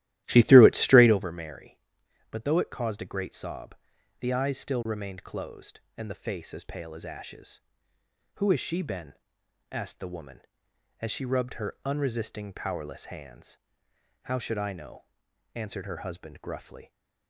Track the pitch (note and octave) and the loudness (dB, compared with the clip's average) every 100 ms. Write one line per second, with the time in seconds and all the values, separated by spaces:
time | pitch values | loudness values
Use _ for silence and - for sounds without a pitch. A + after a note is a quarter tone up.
0 | _ _ - A#2+ - C3+ A2+ - - B2+ | _ _ 4 4 12 12 12 8 8 8
1 | A#2 G2+ F#2 F2 D#2 C#2+ - _ _ _ | 8 4 0 -8 -10 -14 -18 _ _ _
2 | _ _ _ A2 C#3 D#3+ - - A#2+ G2+ | _ _ _ -8 -2 0 -2 -4 -4 -4
3 | F#2+ G2 F#2+ - F2 C#2 A#1 - _ _ | -6 -6 -6 -8 -8 -10 -12 -20 _ _
4 | _ _ B2 B2+ C#3 C3+ - B2+ A2+ G#2+ | _ _ -4 -2 -2 -4 -4 -4 -2 -6
5 | G2+ F#2 - G2+ D#2+ G#1 - - _ - | -8 -10 -10 -8 -8 -12 -18 -20 _ -12
6 | A2 - - F#2 - F2 - F#2 E2 D#2+ | -10 -8 -8 -8 -8 -12 -10 -12 -10 -12
7 | E2 D2+ - A1 - - _ _ _ _ | -12 -12 -14 -16 -18 -20 _ _ _ _
8 | _ _ _ - G3+ D3+ - F3+ C#3+ F#2 | _ _ _ -2 0 2 0 -6 -6 -8
9 | D2+ - _ _ _ _ _ B2+ G2+ - | -10 -20 _ _ _ _ _ -8 -8 -8
10 | F#2 F2 C#2+ B1 _ _ _ _ _ _ | -10 -10 -12 -20 _ _ _ _ _ _
11 | A2+ - B2+ B2+ B2 - G#2 - C#3 D3 | -8 -6 -2 -2 -2 -6 -8 -6 -6 -2
12 | C#3 A#2 A2 - G#2 - G2 F2 D2 C#2 | -2 -2 -6 -8 -10 -8 -6 -4 -6 -10
13 | - E2+ C#2 A#1+ - - _ _ _ _ | -12 -12 -14 -18 -20 -20 _ _ _ _
14 | _ _ - B2+ - G#2 G#2 F2+ C#2 - | _ _ -8 -6 -4 -4 -4 -6 -12 -18
15 | _ _ _ _ _ A#2 G#2+ G2+ F#2+ E2 | _ _ _ _ _ -10 -8 -8 -8 -8
16 | F#2+ E2 D#2 C#2+ - D#2 - B1+ - _ | -8 -10 -14 -12 -10 -10 -10 -18 -18 _
17 | _ _ | _ _